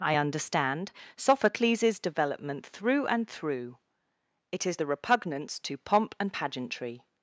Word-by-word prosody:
I 155 Hz, -1 st, +3 dB
understand 145 Hz, +3 st, 0 dB, 0.2 s
Sophocles' 230 Hz, -4 st, +4 dB
development 145 Hz, -4 st, -2 dB
through 260 Hz, +6 st, +1 dB
and 230 Hz, -2 st, +1 dB
through, 125 Hz, -6 st, -6 dB, 0.7 s
it 180 Hz, +1 st, -3 dB
is 175 Hz, -2 st, -1 dB
the 160 Hz, -2 st, -3 dB
repugnance 150 Hz, -, 0 dB
to 140 Hz, -1 st, -6 dB
pomp 210 Hz, -, +2 dB
and 200 Hz, -1 st, -2 dB
pageantry. 125 Hz, -5 st, -6 dB
155 Hz, 125 wpm, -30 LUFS, 140-215 Hz, 0.7 s, Sophocles